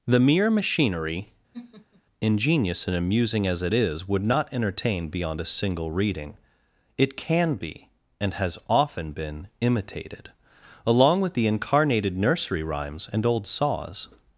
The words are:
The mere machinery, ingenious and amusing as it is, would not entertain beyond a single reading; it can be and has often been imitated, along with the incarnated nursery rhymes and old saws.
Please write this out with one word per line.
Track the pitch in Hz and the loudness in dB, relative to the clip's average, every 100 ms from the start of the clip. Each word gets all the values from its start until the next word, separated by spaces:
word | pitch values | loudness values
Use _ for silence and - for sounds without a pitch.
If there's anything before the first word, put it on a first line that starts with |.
| - | 4
The | 123 | 6
mere | 127 165 214 | 6 6 4
machinery, | 214 - - 127 87 80 85 107 _ _ 240 - - _ _ _ _ | 2 0 0 2 0 -2 -4 -8 _ _ -18 -18 -20 _ _ _ _
ingenious | 110 107 123 165 95 87 - | 0 2 2 2 0 -2 -2
and | 90 | 0
amusing | 87 110 117 110 95 | 2 2 2 0 0
as | 87 | 0
it | 90 | 0
is, | 113 101 78 92 | 2 0 -2 -2
would | 98 | 0
not | 104 135 147 | 2 0 -2
entertain | 127 107 - 120 92 82 | -2 -2 -2 -2 -2 -4
beyond | 87 82 80 | -4 -4 -4
a | 82 | -4
single | - 101 85 80 | -4 -2 -2 -2
reading; | 82 104 82 73 - _ _ _ _ _ - | 0 0 -2 -10 -14 _ _ _ _ _ 0
it | 135 - | 0 0
can | - 165 170 117 | -2 0 2 -2
be | 82 - _ _ _ _ | -6 -12 _ _ _ _
and | 101 | -4
has | 95 92 - - | 0 -4 -4 2
often | 117 147 - 78 | 2 2 -4 -8
been | 76 78 76 90 _ | -6 -8 -8 -12 _
imitated, | 120 120 98 - - - - _ _ _ - - - | 0 0 -4 -12 -12 -14 -18 _ _ _ -20 -6 2
along | 120 135 185 | 6 6 6
with | 185 | 0
the | 123 110 | 2 2
incarnated | 107 - 147 151 113 98 92 | 0 2 2 2 2 0 0
nursery | 107 170 - 85 | 0 0 -2 -4
rhymes | 78 73 73 76 - | -2 -4 -6 -8 -4
and | 107 117 | -2 0
old | 117 104 | 0 -2
saws. | - 143 87 80 90 - - _ | -2 -2 -2 -6 -12 -16 -20 _